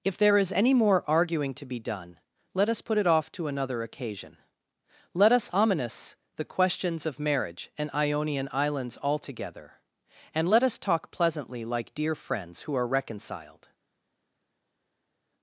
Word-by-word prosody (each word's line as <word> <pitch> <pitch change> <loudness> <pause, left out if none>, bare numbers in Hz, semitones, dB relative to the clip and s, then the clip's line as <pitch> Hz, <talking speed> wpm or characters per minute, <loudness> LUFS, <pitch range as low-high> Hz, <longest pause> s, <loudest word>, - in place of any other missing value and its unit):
If 195 -2 -1
there 205 -1 +6
is 195 -2 +1
any 235 +8 +4
more 210 -7 +5
arguing 155 -3 +2
to 140 +1 -10
be 125 -2 -6
done, 90 -6 -7 0.4
let 200 +3 +3
us 230 - -1
put 220 - -1
it 210 - +3
off 160 -4 +4
to 170 - -5
another 135 -5 -2
occasion. 115 -3 -8 0.8
Let 205 +5 +7
us 245 -3 +3
ominous 190 - 0 0.2
the - - -3
questions 180 -3 0
of 150 -3 -4
marriage 140 - -1
and 150 -1 -4
Ionian 145 -1 0
islands 140 -3 -1
altogether, 140 -3 -4 0.6
and 160 +2 +1
let 225 +4 +6
us 260 -3 +1
talk 170 -4 -1
pleasantly 150 -9 -1
like 120 0 -4
dear 155 +1 -1
friends 85 - -6
who 150 - -6
are 125 -2 +1
reconciled." 120 -5 -5
150 Hz, 150 wpm, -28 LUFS, 130-185 Hz, 0.8 s, Let